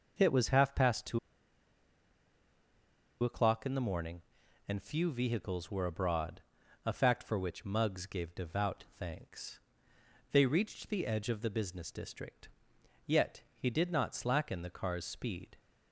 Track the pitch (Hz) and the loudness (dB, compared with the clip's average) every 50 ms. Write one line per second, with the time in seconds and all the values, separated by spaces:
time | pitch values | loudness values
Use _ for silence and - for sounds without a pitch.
0 | _ _ _ - 196 185 - 131 117 - 131 135 139 - - - 131 123 113 - | _ _ _ 4 4 6 6 4 4 6 6 6 6 6 4 2 4 4 2 0
1 | - - - 117 _ _ _ _ _ _ _ _ _ _ _ _ _ _ _ _ | -6 -4 -4 -4 _ _ _ _ _ _ _ _ _ _ _ _ _ _ _ _
2 | _ _ _ _ _ _ _ _ _ _ _ _ _ _ _ _ _ _ _ _ | _ _ _ _ _ _ _ _ _ _ _ _ _ _ _ _ _ _ _ _
3 | _ _ _ _ 120 120 - - 120 113 113 - - 131 135 135 127 107 92 85 | _ _ _ _ -2 -2 2 4 4 4 4 2 -2 -4 -2 0 0 0 0 -2
4 | 80 82 85 87 - _ _ _ _ _ _ _ _ - 101 98 - - - 156 | -2 -4 -8 -10 -14 _ _ _ _ _ _ _ _ -4 -4 -4 -4 -4 -2 0
5 | 175 175 135 117 127 120 120 104 - - 92 90 85 - 104 95 92 87 82 - | 0 0 0 0 0 0 0 -2 -2 -2 -4 -4 -4 -4 -2 0 0 -2 0 0
6 | 95 90 85 82 80 82 87 - _ _ _ _ _ - - _ _ 113 104 - | 0 2 2 0 0 -4 -8 -14 _ _ _ _ _ -20 -20 _ _ -6 0 2
7 | 135 123 120 - - - 113 98 92 90 - - - 101 98 110 113 107 95 92 | 2 2 2 0 -2 -4 -2 -2 -2 -4 -6 -6 -8 -2 0 0 0 0 -2 -6
8 | 92 - - 90 85 85 - - 90 82 - 101 104 101 - - - - - - | -10 -6 -4 -4 -4 -4 -6 -8 -8 -4 -2 0 0 0 -2 -6 -14 -20 -12 -8
9 | 95 85 80 - - _ - - - - - - _ _ _ _ _ _ _ - | -8 -8 -8 -10 -14 _ -16 -14 -14 -14 -14 -18 _ _ _ _ _ _ _ -20
10 | _ - - - _ _ - 143 139 123 135 180 220 - - - - - 220 196 | _ -20 -20 -20 _ _ 4 4 4 6 4 2 0 0 -6 -16 -8 -4 -4 -2
11 | - - 110 110 - - 117 104 113 110 98 113 104 90 90 90 80 - - - | 0 0 0 0 0 -2 -4 -2 -2 -2 0 0 -2 -2 -6 -8 -10 -8 -8 -10
12 | 92 - - - 95 - _ _ - - - _ _ _ _ _ _ _ _ _ | -10 -10 -8 -10 -12 -12 _ _ -20 -20 -20 _ _ _ _ _ _ _ _ _
13 | _ - 147 156 - - - - - _ _ _ - 127 113 151 175 175 180 147 | _ 2 2 2 2 2 -4 -20 -20 _ _ _ -4 -2 0 0 -2 0 0 0
14 | 113 82 - - - 123 127 147 151 - 95 87 87 87 - - - 92 87 87 | 0 -2 -4 -4 -2 0 0 0 0 -2 -4 -4 -4 -8 -6 -4 -2 -2 -2 -2
15 | 85 - - - - 120 92 85 - - - - _ _ _ _ _ _ | -4 -8 -10 -6 -6 -4 -4 -6 -10 -14 -18 -20 _ _ _ _ _ _